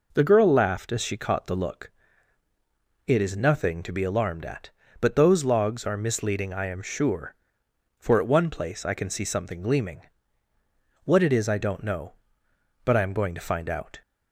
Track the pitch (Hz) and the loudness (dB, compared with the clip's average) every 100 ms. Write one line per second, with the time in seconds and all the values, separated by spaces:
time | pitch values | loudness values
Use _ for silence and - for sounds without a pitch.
0 | _ - 147 214 208 131 98 92 - 120 | _ 0 6 6 8 6 4 0 -6 -6
1 | - 101 - 92 - 92 90 - - _ | -4 -6 -2 -2 -2 -4 -4 -6 -20 _
2 | _ _ _ _ _ _ _ _ _ _ | _ _ _ _ _ _ _ _ _ _
3 | - 123 98 95 131 147 92 82 82 92 | 0 2 2 2 0 2 -2 -4 -6 -4
4 | 92 104 104 82 78 - - _ _ - | -2 0 -2 -4 -10 -12 -16 _ _ -2
5 | 120 - 160 190 131 117 104 120 104 104 | 0 4 6 4 2 2 0 -2 -6 -4
6 | 113 113 107 98 95 92 95 90 - - | -4 -2 -2 -4 -4 -4 -6 -6 -10 -2
7 | 147 87 73 _ _ _ _ _ _ _ | 0 -2 -8 _ _ _ _ _ _ _
8 | - 113 95 151 170 - 85 - - 98 | 2 2 4 2 2 -4 -8 -6 -6 -4
9 | 95 - 98 104 87 87 98 139 95 76 | -6 -6 -4 -6 -6 -8 -2 -2 -2 -10
10 | _ _ _ _ _ _ _ _ _ _ | _ _ _ _ _ _ _ _ _ _
11 | - 180 175 123 107 104 104 92 107 87 | 2 4 4 2 2 -2 -2 -4 -6 -6
12 | 73 _ _ _ _ _ _ _ - 117 | -8 _ _ _ _ _ _ _ 0 2
13 | 95 98 98 85 - 85 82 80 - - | 2 -2 -4 -6 -6 -4 -4 -6 -8 -20
14 | _ _ _ | _ _ _